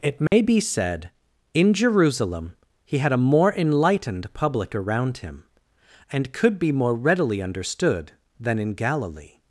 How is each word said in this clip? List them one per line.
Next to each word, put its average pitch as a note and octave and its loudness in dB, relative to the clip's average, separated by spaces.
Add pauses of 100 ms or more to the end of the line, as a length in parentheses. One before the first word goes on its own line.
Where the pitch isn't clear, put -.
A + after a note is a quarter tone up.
It D3 -4
may F#3+ 4
be A3 2
said: F2 -4 (420)
in F#3+ 4
Jerusalem C3+ 0 (300)
he - -4
had C#3 0
a B2 2
more D#3+ 4
enlightened D3+ 0
public C3 -4
around A#2 -2
him, D2 -14 (680)
and C3+ -4
could A3+ 2
be E3 0
more B2 0
readily C3 0
understood F#2 -4 (260)
than A2+ -2
in G#2+ -4
Galilee. G2 -6 (160)